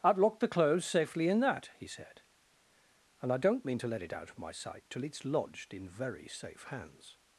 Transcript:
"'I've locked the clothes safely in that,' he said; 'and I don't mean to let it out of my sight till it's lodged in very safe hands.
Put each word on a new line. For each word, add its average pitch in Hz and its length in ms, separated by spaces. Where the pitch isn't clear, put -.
"'I've 190 140
locked 214 220
the 240 80
clothes 165 380
safely 165 420
in 202 140
that,' 247 360
he - 100
said; - 340
'and 127 100
I 127 60
don't 208 280
mean 127 140
to 120 100
let 113 140
it 85 120
out 82 160
of - 80
my 80 140
sight - 380
till 123 140
it's 147 220
lodged - 480
in 95 140
very 90 400
safe - 360
hands. 85 540